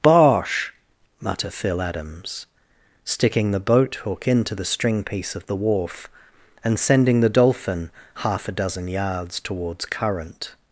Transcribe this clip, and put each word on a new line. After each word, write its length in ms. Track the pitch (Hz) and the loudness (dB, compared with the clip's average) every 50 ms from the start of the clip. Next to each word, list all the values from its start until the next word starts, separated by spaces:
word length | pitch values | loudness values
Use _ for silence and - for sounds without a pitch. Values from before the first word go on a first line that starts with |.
| - | 8
"Bosh!" 680 | 147 165 170 156 143 117 90 - - - - - - _ _ _ _ _ _ _ _ _ _ | 8 8 8 8 8 6 4 0 -2 -4 -6 -6 -6 _ _ _ _ _ _ _ _ _ _
mutter 320 | - 104 95 - - 90 | -6 -6 -4 -4 -6 -8
Phil 300 | - - - 101 87 90 | -6 -4 -2 -2 -2 -2
Adams, 680 | 92 87 87 80 78 78 80 87 - - - - - _ _ _ _ _ _ _ _ _ _ _ _ | -2 -4 -6 -8 -10 -10 -14 -14 -14 -14 -14 -14 -16 _ _ _ _ _ _ _ _ _ _ _ _
sticking 460 | - - - - 117 - 117 107 104 | -8 -2 0 0 2 2 2 0 2
the 80 | 101 98 | 0 0
boat 360 | 98 - 117 127 135 127 - - - | 2 4 4 4 4 2 -2 -8 -6
hook 240 | 107 92 - - | -6 -6 -4 0
into 280 | 131 127 120 107 - 107 | 2 2 2 2 0 -4
the 100 | 95 90 | -6 -4
string 380 | - - - - 117 110 107 98 | -6 -4 -2 0 0 0 -2 -4
piece 320 | - - 98 90 - - | -4 -6 -6 -6 -8 -10
of 100 | - - | -10 -6
the 100 | - 104 | -6 -4
wharf, 540 | 95 104 110 107 95 87 82 - - - - _ - - _ _ _ _ _ _ _ - | -2 0 0 2 0 0 -4 -8 -14 -18 -20 _ -20 -20 _ _ _ _ _ _ _ -2
and 160 | 113 110 - | -2 0 0
sending 420 | - - 139 131 127 127 120 120 | 2 4 4 6 6 4 4 4
the 80 | 117 110 | 4 4
Dolphin 640 | 104 127 123 131 127 - - - 92 85 85 82 _ - - _ _ - | 6 6 4 4 4 0 -4 -6 -4 -4 -6 -10 _ -20 -20 _ _ -6
half 300 | - 113 98 92 - - | -4 -2 -2 -2 -4 -6
a 40 | |
dozen 360 | 95 101 98 92 - 92 90 90 | -4 -4 -4 -4 -4 -6 -6 -4
yards 520 | 92 95 98 98 92 90 90 87 - - | -4 -4 -2 -2 -4 -6 -6 -8 -10 -10
towards 460 | _ - 98 90 87 85 85 - - | _ -6 -6 -6 -4 -6 -6 -8 -10
current. 680 | - - - 113 107 98 87 80 82 - _ - - - _ _ _ | -10 -6 -4 -2 -2 -2 -4 -6 -10 -12 _ -14 -14 -14 _ _ _